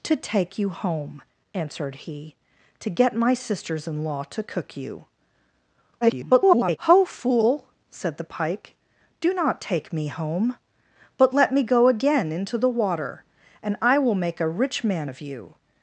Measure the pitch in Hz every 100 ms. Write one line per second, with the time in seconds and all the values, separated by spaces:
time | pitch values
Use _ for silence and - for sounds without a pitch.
0 | - 302 - 220 180 - 202 170 190 160
1 | 147 143 _ _ _ 190 151 - 143 135
2 | - 147 156 _ _ _ _ _ 214 170
3 | 247 233 233 254 - 202 - 156 160 151
4 | 156 143 139 - - 185 - - 127 80
5 | - _ _ _ _ _ _ _ _ _
6 | 233 131 - 254 392 269 185 160 - 370
7 | 370 - 240 240 220 294 _ _ _ -
8 | 180 147 165 - 160 196 - _ _ _
9 | _ _ 330 370 302 - - 170 - 160
10 | 151 147 156 170 240 247 _ _ _ _
11 | _ _ 262 269 - 269 220 247 247 220
12 | 269 294 160 160 196 226 254 233 202 170
13 | 131 - _ _ _ _ 208 202 226 277
14 | 262 196 175 170 160 170 262 - 220 180
15 | 147 131 143 131 92 - _ _